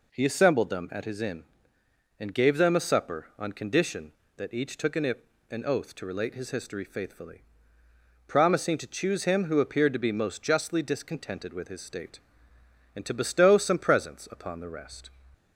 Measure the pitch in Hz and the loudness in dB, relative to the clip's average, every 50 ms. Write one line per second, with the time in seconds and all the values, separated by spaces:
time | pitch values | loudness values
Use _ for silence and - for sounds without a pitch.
0 | _ _ _ - 131 139 - - 190 180 156 120 107 - 98 90 87 - 117 104 | _ _ _ 0 0 0 4 6 6 6 6 6 2 0 -2 -6 -6 -6 -8 -8
1 | 95 110 104 101 113 104 87 80 78 _ _ _ _ _ _ _ _ _ _ _ | -8 -8 -6 -4 -6 -6 -6 -8 -14 _ _ _ _ _ _ _ _ _ _ _
2 | _ _ _ _ 110 104 92 - 123 143 143 147 175 175 170 175 - - 143 113 | _ _ _ _ -10 -6 0 4 4 4 6 6 4 4 4 2 2 2 2 2
3 | - - 85 78 - - _ - 104 104 101 - 107 104 107 156 170 - - 92 | 2 -2 -10 -10 -10 -16 _ -8 -8 -8 -8 -8 -6 0 2 2 2 2 -6 -10
4 | 78 80 _ _ _ _ _ - 98 98 - 120 135 135 - - - 151 - 160 | -12 -12 _ _ _ _ _ -12 -10 -8 -6 -6 -6 -8 -8 -4 -4 -2 -2 -2
5 | 151 131 117 - _ _ _ _ _ _ 117 113 117 143 139 107 - - - - | -2 -2 -4 -6 _ _ _ _ _ _ -10 -6 -4 -2 -2 -2 -4 -8 -14 -12
6 | - 92 92 98 107 127 127 127 127 - - 120 - - 107 101 95 - - 107 | -10 -8 -4 -4 -4 -4 -6 -10 -10 -8 -8 -8 -8 -8 -8 -10 -10 -8 -6 -8
7 | 95 87 - - 85 82 87 - - _ _ _ _ _ _ _ _ _ _ _ | -8 -8 -10 -16 -16 -16 -16 -20 -20 _ _ _ _ _ _ _ _ _ _ _
8 | _ _ _ _ _ - - 139 156 175 180 160 - - 165 - 131 - - - | _ _ _ _ _ 2 4 6 6 6 4 2 0 -2 -4 -4 -6 -12 -8 -4
9 | - 190 196 185 - 180 185 202 196 156 156 147 131 - - 143 151 143 131 120 | -2 -2 -2 0 0 0 0 0 0 2 2 2 2 2 2 2 2 2 2 0
10 | 117 117 104 107 110 98 - - - - 156 156 - - 170 165 151 135 143 - | -2 -2 0 0 -2 -4 -4 -6 -2 0 0 0 0 -2 -4 -4 -2 -2 -4 -6
11 | - - 165 147 - - 98 85 - 90 - 90 82 - 95 87 - - - 90 | -4 -10 -10 -10 -8 -10 -10 -8 -8 -8 -8 -8 -8 -8 -12 -14 -12 -12 -12 -12
12 | 80 - - - _ _ _ _ _ _ _ - _ _ _ _ _ _ _ 104 | -12 -12 -18 -20 _ _ _ _ _ _ _ -20 _ _ _ _ _ _ _ -12
13 | - - 120 117 120 - - - 180 190 208 196 - - 95 - - - 147 107 | -6 -6 -4 -2 -2 -2 4 6 8 8 8 6 6 2 0 0 4 4 4 4
14 | - 80 69 - - - - - - 92 85 85 87 87 80 76 - - - - | 2 -4 -16 -18 -18 -18 -18 -10 -10 -10 -8 -8 -10 -10 -10 -12 -14 -14 -18 -20
15 | - - - - - - - _ _ _ _ | -20 -20 -20 -20 -20 -20 -20 _ _ _ _